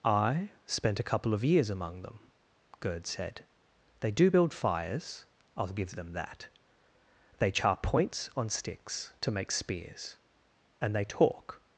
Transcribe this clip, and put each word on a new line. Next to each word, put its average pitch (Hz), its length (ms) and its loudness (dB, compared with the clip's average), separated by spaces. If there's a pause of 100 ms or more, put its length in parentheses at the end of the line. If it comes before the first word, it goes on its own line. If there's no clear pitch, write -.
"I 113 480 2 (140)
spent - 340 0
a - 40 -2
couple 113 300 2
of 107 100 0
years 143 260 4
among 90 320 -6
them," - 300 -16 (480)
Gerd 85 260 -4
said. - 400 -8 (540)
"They 113 120 0
do 170 200 6
build 180 240 6
fires; 90 720 -4 (320)
I'll 98 100 -2
give 95 280 -6
them 85 180 -10
that. - 340 -10 (920)
They 101 120 4
char 98 260 2
points - 580 0
on 117 140 -2
sticks - 720 -8
to 127 100 0
make 98 200 -2
spears. - 680 -6 (640)
And 107 160 0
they 104 100 2
talk. - 560 2 (160)